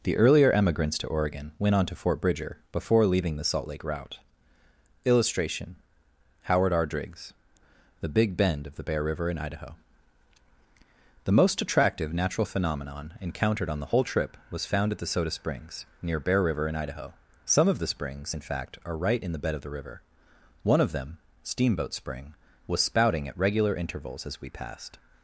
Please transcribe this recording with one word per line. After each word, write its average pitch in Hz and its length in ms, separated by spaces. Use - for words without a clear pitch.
The 87 140
earlier 135 340
emigrants 82 480
to - 80
Oregon 76 520
went 101 160
on 95 100
to - 100
Fort 80 260
Bridger 76 380
before 113 340
leaving 90 320
the 73 60
Salt 73 240
Lake 73 160
route. 76 340
Illustration: 95 720
Howard 92 300
R. 82 140
Driggs 76 460
The - 100
big 98 260
bend 80 300
of 71 120
the 78 60
Bear 76 200
River 80 260
in 85 80
Idaho. 76 380
The 92 60
most 147 300
attractive 85 540
natural 92 300
phenomenon 73 760
encountered 98 480
on 76 100
the 73 140
whole 127 140
trip - 320
was 85 140
found 104 260
at 95 60
the - 80
Soda 80 240
Springs, - 540
near 82 200
Bear 92 240
River 78 240
in 80 80
Idaho. 71 360
Some 165 220
of 143 140
the 82 60
springs, 71 500
in 76 60
fact, 65 440
are 85 140
right 101 240
in 87 100
the 78 60
bed 78 160
of 69 80
the 73 80
river. 69 320
One 135 200
of 95 120
them, 73 240
Steamboat 104 480
Spring, 69 420
was 87 160
spouting 87 460
at 64 100
regular 104 380
intervals 73 500
as 71 140
we 67 80
passed. - 500